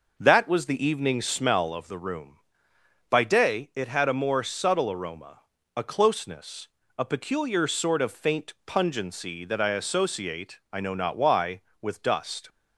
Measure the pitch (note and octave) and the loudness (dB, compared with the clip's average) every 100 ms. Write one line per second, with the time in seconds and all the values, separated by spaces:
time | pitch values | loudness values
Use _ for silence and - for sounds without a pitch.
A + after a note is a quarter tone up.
0 | _ _ A2 G3+ A3+ F3 D3 C#3 C#3+ D3 | _ _ 6 6 6 -2 0 -2 0 0
1 | C#3 B2+ - - C3 G2+ E2 E2 E2 F#2 | 0 0 -2 0 2 2 2 -6 -8 -10
2 | F#2 E2 C#2+ C#2+ _ _ _ _ _ _ | -8 -8 -12 -20 _ _ _ _ _ _
3 | _ B2 A2+ A3 G3+ A2 C#3+ - B2 C#3 | _ 2 4 4 4 0 -6 -6 -2 0
4 | C#3 C3 C#3 C3+ B2 - F#3 F3+ A#2+ F2+ | 2 0 0 0 -2 -2 0 2 0 -4
5 | F2+ E2 C#2+ C#2+ _ _ _ - - - | -8 -10 -18 -20 _ _ _ -8 -6 4
6 | A3 G#3+ - D#2 - - - _ _ - | 4 4 -10 -14 -14 -16 -18 _ _ -6
7 | C3 D3 - C#4+ D4 F#3+ D3+ - E3+ D#3+ | -4 -4 -2 -4 0 0 0 0 0 2
8 | B2 - D#3 D#3 - - - F#3+ F3+ B2 | 0 0 -2 -2 -6 -20 -4 0 0 -2
9 | F#2 - F#2+ E2+ F2+ A2 G#2 G2+ - F3+ | -6 -8 -10 -10 -6 0 0 0 -2 0
10 | F#3+ - F2+ D#2+ F#2+ - _ G2 F#2+ F#2+ | -2 -2 -6 -8 -12 -18 _ -6 -4 -2
11 | F2 F2+ D3 G#2+ F2 F#2 _ _ G#2+ - | -2 2 4 4 0 -6 _ _ -8 -4
12 | B2 F2+ - - - _ _ | -2 -2 -4 -14 -14 _ _